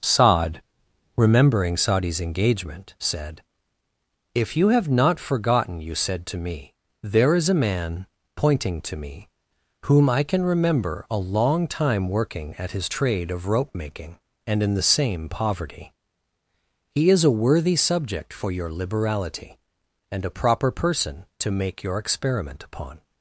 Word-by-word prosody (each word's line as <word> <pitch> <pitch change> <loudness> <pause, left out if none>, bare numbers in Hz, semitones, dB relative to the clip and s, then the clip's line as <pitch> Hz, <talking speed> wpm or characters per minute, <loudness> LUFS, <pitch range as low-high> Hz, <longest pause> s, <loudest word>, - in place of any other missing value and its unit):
Saad, 85 -1 +4 0.5
remembering 110 -6 +4
Saadi's 90 -2 +1
engagement, 90 0 -3
said, 75 +1 -4 0.9
"If 120 +5 -2
you 190 +5 +5
have 230 -8 +3
not 145 +7 +3
forgotten 120 -7 0
you 80 +1 -9
said 90 +2 -2
to - - -6
me, 85 -4 -9 0.3
there 110 +9 +4
is 175 -1 +2
a 180 -6 +3
man," 90 -4 -3 0.3
pointing 130 - 0
to - - -7
me, 70 -2 -13 0.5
"whom 145 0 +5
I 125 +3 +2
can 180 +5 -1
remember 170 - 0
a 110 - -2
long 110 - 0
time 120 - -1
working 90 -7 -4
at 90 +1 -8
his 95 -3 -4
trade 100 -11 -2
of 90 +1 -7
rope 125 +4 -1
making, 75 0 -11 0.3
and 105 0 0
in 100 -1 0
the 95 - -2
same 95 - +3
poverty: 95 -9 -6 1.0
he 155 +5 +2
is 190 -3 +6
a 125 -8 +4
worthy 165 +9 +3
subject 150 - 0
for 100 - -5
your 90 -2 -5
liberality, 100 +2 -4 0.5
and 95 -1 -5
a 90 - -9
proper 125 +2 +2
person 110 - -2
to 105 - -1
make 95 -1 -4
your 95 0 -4
experiment 110 - -3
upon." - - -14
105 Hz, 145 wpm, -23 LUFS, 90-135 Hz, 1.0 s, is